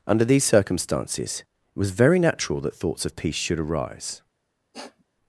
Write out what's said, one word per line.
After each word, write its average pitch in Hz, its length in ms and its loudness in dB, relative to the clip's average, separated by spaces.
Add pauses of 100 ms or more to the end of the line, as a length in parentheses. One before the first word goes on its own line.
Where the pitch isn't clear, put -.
Under 110 180 4
these 135 180 4
circumstances, - 1000 0 (320)
it - 40 -6
was 98 120 0
very 127 280 4
natural 139 420 0
that 69 140 -6
thoughts - 300 -4
of - 100 -4
peace 78 200 -4
should - 240 -2
arise. 78 640 -6 (1080)